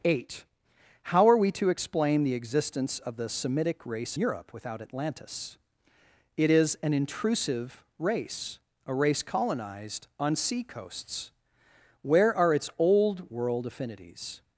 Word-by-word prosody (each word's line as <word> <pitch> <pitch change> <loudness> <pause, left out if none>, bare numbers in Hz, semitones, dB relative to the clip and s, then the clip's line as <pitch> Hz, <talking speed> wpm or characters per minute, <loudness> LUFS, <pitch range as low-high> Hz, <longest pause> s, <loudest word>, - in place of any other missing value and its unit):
Eight, 165 -7 -1 0.6
How 185 +6 +7
are 235 - +9
we 200 -3 +3
to 195 -1 0
explain 150 -4 +1
the 135 -3 +1
existence 130 +3 -2
of 120 -1 -9
the 115 -2 -5
Semitic 155 +7 -2
race 115 0 -6
Europe - - -3
without 110 0 -9
Atlantis? 135 +5 -7 0.8
It 155 0 +4
is 160 -1 +6
an 150 -1 +1
intrusive 140 - -2
race; - - -3 0.3
a 130 - -6
race 145 +2 +2
colonized 105 - -4
on 145 +2 +1
sea 245 +12 0
coasts. 240 - -9 0.7
Where 195 +10 +5
are 175 -2 +5
its 145 - 0
Old 195 - +3
World 120 +1 -2
affinities? 110 -8 -10
145 Hz, 130 wpm, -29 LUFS, 120-170 Hz, 0.8 s, are